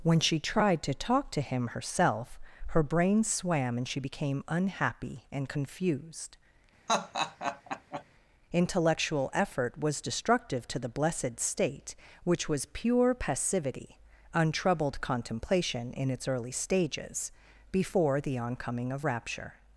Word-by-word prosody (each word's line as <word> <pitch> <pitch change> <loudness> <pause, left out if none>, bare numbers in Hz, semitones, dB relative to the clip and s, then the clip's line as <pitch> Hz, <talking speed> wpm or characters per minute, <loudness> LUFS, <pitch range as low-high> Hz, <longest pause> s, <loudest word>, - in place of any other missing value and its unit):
When 165 0 +6
she 160 +1 +5
tried 190 +1 +3
to 140 - -1
talk 265 - +1
to 150 - 0
him 125 -1 -2
herself 115 - 0 0.3
her 165 - +4
brain 175 +8 +4
swam 155 - +1
and 125 +1 -2
she 140 - -2
became 140 +1 -4
unhappy 155 - -2
and 135 -1 -4
confused. 155 +1 -4 2.1
Intellectual 165 -5 +2
effort 170 - 0
was 150 -1 0
destructive 225 - +1
to - - -4
the 130 - -5
blessed 135 -3 -1
state, - - 0 0.3
which 175 -2 +2
was 145 -4 0
pure 245 +2 +3
passivity, 145 - -1 0.4
untroubled 160 -2 +2
contemplation 125 +1 -1
in 135 -1 -2
its 125 - -5
early 125 -2 -2
stages, 175 +2 -1 0.4
before 175 -7 +3
the 140 -3 -3
oncoming 120 +1 -4
of 140 +3 -4
rapture. 120 - -3
150 Hz, 120 wpm, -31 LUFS, 130-175 Hz, 2.1 s, When